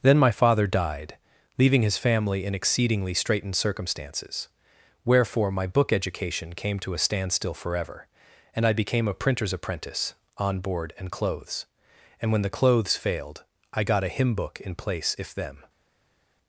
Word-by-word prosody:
Then 135 +2 +8
my 130 -4 +7
father 110 -1 +4
died, 75 -6 -2 0.4
leaving 130 -1 +6
his 105 -3 +2
family 100 -3 +1
in 100 -1 -2
exceedingly 105 -2 +2
straitened 100 +1 0
circumstances; 90 -7 -2 0.6
wherefore 115 -4 +4
my 95 -1 -2
book 135 +7 +3
education 90 -4 -3
came 100 +3 -3
to 95 -1 -5
a - - -5
standstill 95 -3 +1
forever, 85 +2 -6 0.5
and 115 - +1
I 110 - +5
became 115 +2 0
a 100 - 0
printer's 110 -2 0
apprentice, 95 - -4 0.2
on 100 -1 -1
board 90 -4 -4
and 95 -1 -9
clothes, - - -4 0.5
and 115 - -1
when 110 -1 +3
the 100 - -1
clothes 120 -2 +4
failed - - -4 0.3
I - - +1
got - - +2
a - - -1
hymn 130 -2 +1
book 100 - -5
in 95 - -8
place 90 -2 -2
if - - -9
them. - - -8
100 Hz, 160 wpm, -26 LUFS, 95-115 Hz, 0.6 s, Then